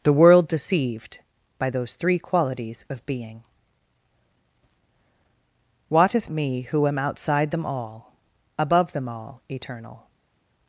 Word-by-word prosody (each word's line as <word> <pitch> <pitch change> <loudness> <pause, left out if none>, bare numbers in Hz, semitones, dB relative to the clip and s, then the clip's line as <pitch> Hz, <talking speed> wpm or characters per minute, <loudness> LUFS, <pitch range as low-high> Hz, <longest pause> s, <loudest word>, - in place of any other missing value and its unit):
The 145 - +5
world 170 +3 +9
Deceived 135 - -1 0.4
by 130 - -1
those 125 -2 -2
three 180 +1 0
qualities 130 -11 -3
of 135 -3 -10
being 115 -5 -8 2.5
Wotteth 185 +6 +3
Me 135 -5 -4
Who 150 -1 +2
am 145 -1 -1
outside 145 +2 -1
them 165 -1 -3
all, 115 -4 -9 0.4
Above 170 +3 +2
them 140 -4 -5
all, 115 +2 -12
Eternal! 125 -3 -10
140 Hz, 110 wpm, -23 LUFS, 125-160 Hz, 2.5 s, world